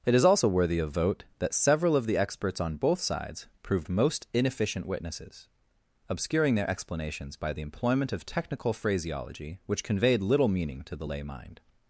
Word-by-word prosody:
It 120 Hz, -, +4 dB
is 125 Hz, -, +7 dB
also 190 Hz, -, +7 dB
worthy 90 Hz, -4 st, +2 dB
of 80 Hz, -2 st, -2 dB
vote -, -, 0 dB, 0.2 s
that -, -, -1 dB
several 155 Hz, +3 st, +5 dB
of 135 Hz, -5 st, +2 dB
the 110 Hz, -, +1 dB
experts 100 Hz, -1 st, -2 dB
on 80 Hz, -4 st, -3 dB
both -, -, +2 dB
sides -, -, -4 dB
proved 95 Hz, -5 st, -2 dB
most 125 Hz, -, +1 dB
inefficient 120 Hz, -3 st, 0 dB
witnesses, 85 Hz, 0 st, -8 dB, 0.6 s
obscuring 155 Hz, -5 st, +2 dB
their 100 Hz, -3 st, 0 dB
explanations 75 Hz, -6 st, -6 dB
by -, -, -4 dB
the 75 Hz, -, -8 dB
employment 125 Hz, -, -1 dB
of -, -, -5 dB
technical 145 Hz, -8 st, -3 dB
phraseology 85 Hz, -, -4 dB
which 105 Hz, -, -1 dB
conveyed 115 Hz, +2 st, +3 dB
little 135 Hz, +6 st, +4 dB
meaning 80 Hz, -9 st, -3 dB
to -, -, -10 dB
the 75 Hz, -, -8 dB
lay 70 Hz, -1 st, -6 dB
mind. 70 Hz, -4 st, -13 dB
100 Hz, 175 wpm, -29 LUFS, 80-125 Hz, 0.6 s, is